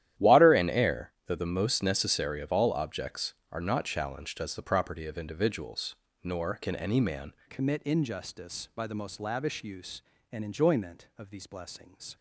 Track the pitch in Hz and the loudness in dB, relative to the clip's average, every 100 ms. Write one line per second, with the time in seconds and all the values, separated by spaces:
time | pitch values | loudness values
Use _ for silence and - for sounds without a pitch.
0 | _ _ 98 156 165 123 87 120 104 62 | _ _ 8 10 10 8 4 2 2 0
1 | - _ - 87 85 90 110 - 95 95 | -8 _ -6 -2 0 0 0 0 0 0
2 | - - 73 73 73 92 117 73 76 - | 0 0 -2 -4 -2 2 2 0 -4 -6
3 | 64 - - _ _ 82 90 127 - - | -8 -8 -10 _ _ -6 -2 -2 -2 -4
4 | 71 67 - - 78 - - 95 - 82 | -4 -6 -10 -8 -6 -8 0 0 0 -6
5 | 78 76 80 82 110 - 60 - - - | -8 -6 -8 0 0 0 -8 -8 -10 -12
6 | _ _ 87 87 85 - - 90 90 123 | _ _ -6 -2 -2 -4 -4 -4 0 0
7 | 104 69 71 - _ - 135 147 143 165 | 0 -2 -10 -16 _ -4 -2 -2 0 0
8 | 131 95 - - 87 - - - 110 107 | 0 -4 -8 -14 -12 -12 -10 -8 -6 -6
9 | 101 - 104 123 147 - 107 95 - - | -8 -6 -4 -2 -4 -6 -10 -12 -12 -16
10 | _ _ _ 110 107 104 160 143 90 82 | _ _ _ -8 -6 4 4 4 0 -12
11 | - - 101 101 - 95 87 - - - | -20 -18 -14 -14 -12 -12 -12 -16 -20 -18
12 | - - | -18 -16